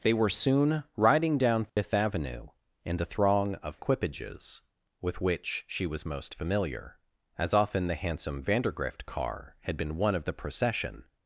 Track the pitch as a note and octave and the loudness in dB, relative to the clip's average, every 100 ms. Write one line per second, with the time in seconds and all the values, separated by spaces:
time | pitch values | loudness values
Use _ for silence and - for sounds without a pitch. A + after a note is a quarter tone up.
0 | A2 A2+ G#2+ - C3+ C3+ D3 D#3 - - | 2 4 2 4 4 4 4 0 -4 4
1 | G#2+ D3+ D#3+ D3 B2 A2+ A2 - - G#2 | 4 6 2 2 4 2 0 -2 0 0
2 | G#2+ G2 C#2 A#1+ - _ _ _ F2 F2 | 2 0 -4 -6 -12 _ _ _ -6 -4
3 | F2 - G2+ G2+ G2+ E2+ D#2 - - C3+ | -2 2 4 4 2 -4 -8 -6 -2 0
4 | E2 - G1+ - - - _ _ _ _ | 0 -4 -12 -8 -8 -8 _ _ _ _
5 | F2+ - F#2 E2 - - - - F2 D2+ | -4 0 0 0 -4 -6 -8 -4 -2 -2
6 | D#2 C#2+ - - E2 G2+ E2+ A#1 G#1+ - | -4 -4 -6 -4 0 0 0 -4 -12 -20
7 | _ _ _ - E2+ G#2 G#2 F#2+ F2+ D#2+ | _ _ _ -4 2 4 4 0 -2 -2
8 | F2+ D#2+ - C#2 D#2 A2 A#2+ D2 C2 - | -2 -2 -4 -4 0 0 0 -2 -6 -6
9 | - - B1 G2 - _ - E2 D2+ D#2+ | -10 -4 -4 -6 -14 _ -8 -4 -4 0
10 | G#2 F#2 - - D2 - A#2+ - B1+ G#1+ | 0 0 -4 -6 -6 -2 -2 -2 -8 -10
11 | - _ | -20 _